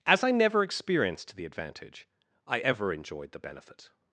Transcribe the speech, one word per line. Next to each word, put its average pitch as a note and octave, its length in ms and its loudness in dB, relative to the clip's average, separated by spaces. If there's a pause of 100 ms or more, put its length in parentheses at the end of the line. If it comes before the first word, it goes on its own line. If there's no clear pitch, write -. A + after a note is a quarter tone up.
As F#3 180 6
I B3+ 80 4
never A3 320 4
experienced C3+ 720 -2
the F2+ 100 -8
advantage, - 600 -12 (400)
I B2 120 -2
ever A2 340 0
enjoyed D2 400 -10
the C#2 60 -16
benefit. - 520 -16 (220)